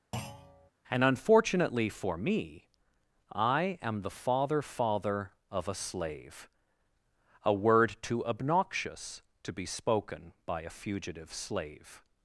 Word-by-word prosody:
And 125 0 +2
unfortunately 135 - +5
for 100 - -4
me, - - -3 0.6
I 170 +7 +2
am 110 -3 -3
the 100 - -6
father 140 +4 +1
father 105 -5 -2 0.2
of - - -4
a 100 - -3
slave, 90 -5 -7 1.0
a 105 - +5
word 115 +1 +6
too 120 -1 -2
obnoxious 145 - -1 0.2
to - - -7
be - - -8
spoken 85 +2 -2
by 80 - -4
a 85 - -10
fugitive 90 -5 -8
slave. 75 0 -8
115 Hz, 115 wpm, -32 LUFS, 100-130 Hz, 1.0 s, word